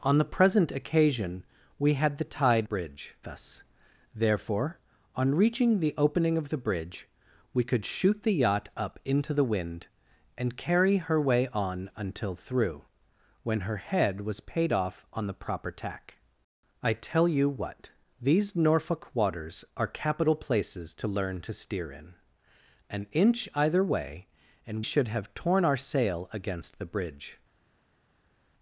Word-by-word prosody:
On 140 Hz, +1 st, +5 dB
the 150 Hz, -, +5 dB
present 185 Hz, +2 st, +5 dB
occasion 130 Hz, -, +1 dB, 0.3 s
we 145 Hz, +1 st, +4 dB
had 145 Hz, 0 st, +1 dB
the 160 Hz, -, -1 dB
tide 120 Hz, -8 st, +2 dB
bridge 90 Hz, -9 st, -7 dB
us; -, -, -10 dB, 0.5 s
therefore, 110 Hz, -, 0 dB, 0.4 s
on 130 Hz, +2 st, +2 dB
reaching 230 Hz, -, +4 dB
the 155 Hz, -3 st, +1 dB
opening 165 Hz, +3 st, +3 dB
of 150 Hz, -3 st, -3 dB
the 155 Hz, -, -1 dB
bridge, 85 Hz, -7 st, -4 dB, 0.5 s
we 125 Hz, -1 st, +3 dB
could 120 Hz, -4 st, -1 dB
shoot 205 Hz, +2 st, +1 dB
the 220 Hz, -, +3 dB
yacht 110 Hz, -, +2 dB
up -, -, -5 dB
into 140 Hz, +2 st, +1 dB
the 145 Hz, -1 st, +3 dB
wind, 85 Hz, -6 st, -4 dB, 0.5 s
and 125 Hz, 0 st, -3 dB
carry 185 Hz, +3 st, +4 dB
her 160 Hz, -3 st, +1 dB
way 130 Hz, -2 st, +3 dB
on 95 Hz, -2 st, -3 dB
until 100 Hz, -1 st, -5 dB
through, 110 Hz, -, -2 dB, 0.6 s
when 110 Hz, -3 st, -1 dB
her 105 Hz, +2 st, -3 dB
head 100 Hz, -, 0 dB
was 105 Hz, 0 st, -5 dB
paid 165 Hz, -1 st, 0 dB
off 95 Hz, 0 st, -2 dB
on 110 Hz, -2 st, -3 dB
the 95 Hz, -, -7 dB
proper -, -, -5 dB
tack. -, -, -10 dB, 0.6 s
"I 115 Hz, -2 st, +2 dB
tell 165 Hz, +8 st, +2 dB
you 140 Hz, -4 st, +3 dB
what, 130 Hz, -7 st, -7 dB, 0.3 s
these 185 Hz, +10 st, +2 dB
Norfolk 160 Hz, 0 st, +2 dB
waters 90 Hz, -8 st, -1 dB
are -, -, -3 dB
capital 155 Hz, +1 st, +3 dB
places 100 Hz, -, -2 dB
to 110 Hz, -, -4 dB
learn 95 Hz, -3 st, -2 dB
to -, -, -7 dB
steer -, -, -5 dB
in. 85 Hz, +4 st, -17 dB, 0.7 s
An 100 Hz, 0 st, -5 dB
inch 220 Hz, +6 st, +4 dB
either 155 Hz, +6 st, +3 dB
way, 100 Hz, -, -3 dB, 0.4 s
and 110 Hz, -1 st, -5 dB
should 130 Hz, +4 st, +1 dB
have 105 Hz, -2 st, -5 dB
torn 180 Hz, -, +2 dB
our 140 Hz, -4 st, +4 dB
sail 115 Hz, -, 0 dB
against 95 Hz, -5 st, -6 dB
the 100 Hz, -, -7 dB
bridge." 85 Hz, -6 st, -7 dB
125 Hz, 150 wpm, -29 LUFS, 100-155 Hz, 0.7 s, On